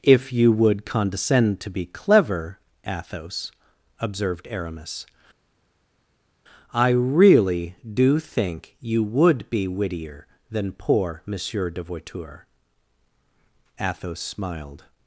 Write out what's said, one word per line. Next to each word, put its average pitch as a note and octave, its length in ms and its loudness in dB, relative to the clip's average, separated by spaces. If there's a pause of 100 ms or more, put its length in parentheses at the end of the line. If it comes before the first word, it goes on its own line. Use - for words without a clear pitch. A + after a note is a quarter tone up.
"If B2+ 300 6
you A#2 180 6
would G#2+ 320 2
condescend G#2 760 0
to - 100 -10
be F#2 160 -6
clever, G2 720 0 (260)
Athos," F2 680 -10 (480)
observed G2 500 -4
Aramis, E2 560 -10 (1700)
"I B2 160 2
really B2 880 4 (120)
do B2+ 300 2
think F#2 600 -4
you A2+ 200 0
would A#2+ 480 2
be G2 200 -2
wittier F2+ 580 -6 (240)
than G2+ 220 -4
poor F2+ 540 -2
Monsieur F#2+ 420 -6
de F2 140 -8
Voiture." E2 640 -12 (1300)
Athos F2+ 420 -6
smiled. D#2 680 -10 (200)